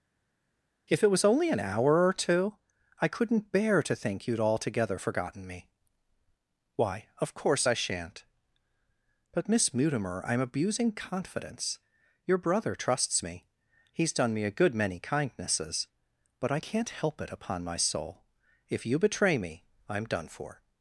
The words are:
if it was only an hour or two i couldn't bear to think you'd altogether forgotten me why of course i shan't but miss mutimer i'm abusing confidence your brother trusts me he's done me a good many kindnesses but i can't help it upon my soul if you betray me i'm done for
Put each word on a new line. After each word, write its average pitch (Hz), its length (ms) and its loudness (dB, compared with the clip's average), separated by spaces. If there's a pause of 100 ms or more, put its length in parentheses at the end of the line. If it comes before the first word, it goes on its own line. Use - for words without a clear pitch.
(880)
if 156 140 4
it 208 80 6
was 185 140 2
only 285 240 6
an 185 100 2
hour 120 460 4
or 185 80 4
two 185 440 0 (440)
i 165 80 2
couldn't 220 440 0
bear 202 300 4
to - 120 -2
think 101 320 -6
you'd 113 140 0
altogether 110 580 0
forgotten 92 480 -6
me 90 220 -14 (1040)
why 104 340 -2 (100)
of - 160 -4
course 139 340 2
i 120 80 4
shan't 87 500 -6 (1080)
but 170 160 -2
miss 226 260 2
mutimer 107 500 0
i'm 120 160 2
abusing 196 520 0
confidence - 840 -8 (460)
your 180 140 2
brother 180 360 0
trusts - 500 0
me 87 240 -10 (460)
he's 160 200 0
done 117 220 2
me 107 100 0
a 104 60 0
good 160 240 2
many 98 260 0
kindnesses 101 880 -4 (500)
but 123 140 -2
i 147 80 0
can't 220 320 -4
help - 320 -4
it - 100 -8
upon 92 320 -6
my 85 120 -4
soul - 480 -4 (440)
if - 180 -4
you 123 120 0
betray 196 400 2
me 85 280 -8 (220)
i'm 104 180 -4
done 85 220 -4
for - 340 -14 (180)